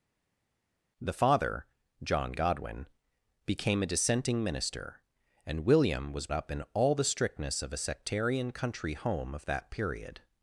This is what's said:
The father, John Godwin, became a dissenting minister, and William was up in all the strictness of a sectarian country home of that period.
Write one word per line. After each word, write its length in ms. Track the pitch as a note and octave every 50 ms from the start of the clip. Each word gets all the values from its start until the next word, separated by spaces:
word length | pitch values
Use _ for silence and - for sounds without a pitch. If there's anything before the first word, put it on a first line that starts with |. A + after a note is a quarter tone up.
| _ _ _ _ _ _ _ _ _ _ _ _ _ _ _ _ _ _ _ _
The 120 | B2 F#2
father, 540 | - - B2 B2+ C#3+ A#2+ D2+ A#1 G#1+ B1 - _ _ _ _ _ _ _
John 300 | C2+ - F2+ D2 C2+ B1
Godwin, 540 | B1 A1 D#2+ F2 E2 C#2 - A1 A1 A#1 - - _ _ _ _ _ _ _ _ _ _ _
became 360 | - G2+ - - A2+ G2+ G2+
a 40 | G2
dissenting 560 | E2 F2 - - - A#2 A#2+ C3 - A#2+ A#2
minister, 600 | A2+ G2 D2+ C2 - - - - G1+ - - - _ _ _ _ _ _ _ _ _
and 200 | - D#2 D#2+ D#2
William 480 | G2+ C#3+ D#3+ D3 F#2+ C#2+ B1+ C#2 C#2+
was 140 | C#2+ C#2+ C#2 -
up 200 | D2 D#2 - -
in 120 | D2 C#2+ C#2 _ _
all 200 | G#2 A#2+ C#3 D3
the 100 | C#3+ C3+
strictness 580 | - - - B2+ - - - D2 C#2 - -
of 100 | - C#2
a 60 | C#2 -
sectarian 720 | - - D2 - _ - G#2 G#2 A2 A#2+ C3 C3 B2 B2
country 420 | A#2+ - - B2 A2 - - D#2 D2+
home 400 | - - B2 G2 D2 C2 B1+ C#2+
of 120 | D2 -
that 240 | - C#2+ C2+ - _
period. 520 | - - G#2+ F2 B1+ G#1+ G#1 - - - _ _ _ _